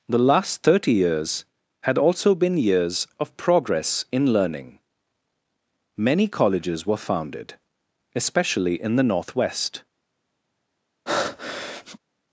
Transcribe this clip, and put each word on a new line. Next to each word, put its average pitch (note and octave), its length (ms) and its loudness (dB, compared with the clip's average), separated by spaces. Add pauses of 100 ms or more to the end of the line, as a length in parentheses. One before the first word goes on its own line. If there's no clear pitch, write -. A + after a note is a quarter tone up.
The A#2+ 120 2
last C#3 440 2
thirty E3+ 280 4
years E2+ 540 0 (380)
had C3 140 0
also F3 380 4
been F3+ 220 0
years F#2 500 0 (120)
of - 180 -6
progress A2 760 0
in C3 220 2
learning. D#2 460 -2 (1160)
Many D3 320 0
colleges F2+ 580 -2
were G#2+ 120 0
founded, D2+ 580 -8 (580)
especially G2 680 -2
in A2 160 -2
the C3+ 80 4
Northwest. - 760 -2 (2500)